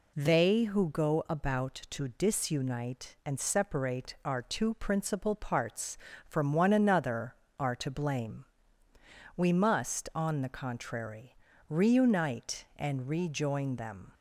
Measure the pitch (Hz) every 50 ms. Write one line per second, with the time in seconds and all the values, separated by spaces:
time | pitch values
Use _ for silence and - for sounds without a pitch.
0 | _ _ _ 151 143 160 165 165 170 185 214 226 233 208 196 208 190 160 - -
1 | 156 151 156 160 - - 165 143 - 139 131 127 131 - - - - _ - -
2 | 143 127 113 _ 180 208 220 - - - 160 139 131 131 123 120 120 123 127 _
3 | - - - _ _ 151 139 - - - - 202 196 - - 143 131 127 127 127
4 | - - - - _ 147 135 123 120 - - - 220 220 226 _ - - 202 196
5 | 196 - 214 190 - 214 208 - - - 180 147 117 110 - - - - - -
6 | - - - - - - - 165 147 143 147 160 180 196 208 214 208 208 190 170
7 | 131 131 117 113 117 123 - _ _ _ _ - 143 127 123 - - 147 131 151
8 | 147 147 139 127 113 110 117 123 135 _ _ _ _ _ _ _ _ _ _ _
9 | _ - - - - - - - 175 180 175 180 196 226 208 131 120 - - -
10 | - - _ 160 160 160 156 143 131 127 - - 139 127 120 120 - - - 117
11 | 113 110 107 110 131 127 _ - _ _ _ _ _ _ 151 160 196 233 240 254
12 | 262 247 214 175 160 147 120 113 _ - - - - _ _ - 147 147 139 131
13 | 123 131 156 170 180 170 139 123 151 143 143 143 139 135 127 117 117 110 101 92
14 | 85 - - _